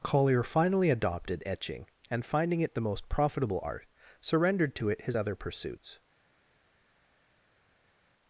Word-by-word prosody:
Collier 135 -3 +4
finally 175 +7 +3
adopted 105 - -1
etching, - - -6 0.2
and 115 0 -2
finding 165 +4 +1
it 160 - -1
the 120 - -2
most 105 -3 -4
profitable 145 -8 0
art, - - -7 0.3
surrendered 165 -3 +3
to 105 -3 0
it - - -4
his 125 -2 -1
other 105 -3 -1
pursuits. - - -7
135 Hz, 125 wpm, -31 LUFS, 115-160 Hz, 0.3 s, Collier